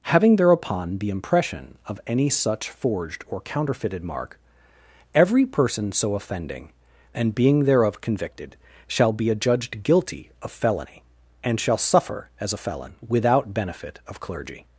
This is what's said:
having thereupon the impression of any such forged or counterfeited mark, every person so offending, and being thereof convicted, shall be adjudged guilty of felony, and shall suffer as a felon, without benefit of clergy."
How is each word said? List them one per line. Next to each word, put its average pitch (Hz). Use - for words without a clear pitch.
having 214
thereupon 113
the 104
impression -
of 101
any 127
such -
forged 90
or 101
counterfeited 117
mark, 69
every 208
person 113
so 104
offending, 80
and 113
being 139
thereof 120
convicted, 82
shall 113
be 110
adjudged 117
guilty -
of -
felony, -
and 117
shall 113
suffer -
as 104
a 101
felon, 71
without 120
benefit 90
of -
clergy." 65